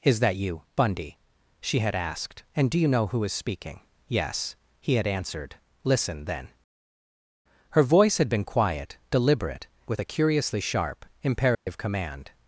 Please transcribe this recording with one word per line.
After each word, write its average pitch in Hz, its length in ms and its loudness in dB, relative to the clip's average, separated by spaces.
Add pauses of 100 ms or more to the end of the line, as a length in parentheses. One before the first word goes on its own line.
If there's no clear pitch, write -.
"Is 120 160 4
that 107 160 2
you, 92 280 -4 (120)
Bundy?" 92 440 0 (420)
she - 160 -2
had 107 160 0
asked. 87 500 -6 (120)
"And 135 160 2
do 165 80 0
you 160 80 2
know 123 180 2
who 110 180 -2
is 98 80 -2
speaking?" - 500 -8 (260)
"Yes," - 480 -4 (240)
he - 160 0
had 110 100 0
answered. 92 520 -6 (260)
"Listen, 87 420 -2
then!" 73 240 -6 (1300)
Her 151 60 8
voice 180 340 6
had 143 120 2
been 104 140 2
quiet, 90 540 0 (140)
deliberate, 127 560 0 (200)
with 113 140 -2
a 123 60 -4
curiously 151 560 0
sharp, 85 440 -2 (200)
imperative 123 520 0
command. 85 540 -4 (160)